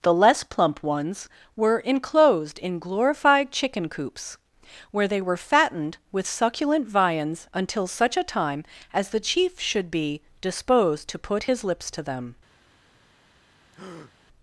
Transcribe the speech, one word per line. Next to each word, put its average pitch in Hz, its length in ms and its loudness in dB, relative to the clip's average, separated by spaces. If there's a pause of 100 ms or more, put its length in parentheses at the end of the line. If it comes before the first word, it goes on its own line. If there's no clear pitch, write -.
The 175 120 6
less 208 280 6
plump - 380 0
ones 147 480 -4 (260)
were 220 240 2
enclosed 262 760 4
in 180 220 -6
glorified 277 720 2
chicken 214 360 -4
coops, - 500 -10 (520)
where 208 180 0
they 202 140 -2
were 180 160 -2
fattened 175 600 2 (120)
with 190 160 -2
succulent 233 640 0
viands 165 680 0
until 185 320 -2
such 233 300 0
a 359 80 0
time 151 400 -4 (300)
as 196 160 -2
the 220 100 -2
chief 359 400 -2
should 180 320 -4
be 151 300 -4 (180)
"disposed 185 720 0
to - 100 -12
put 208 320 -2
his 247 140 0
lips 180 260 -4
to - 140 -10
them." 127 320 -8 (2000)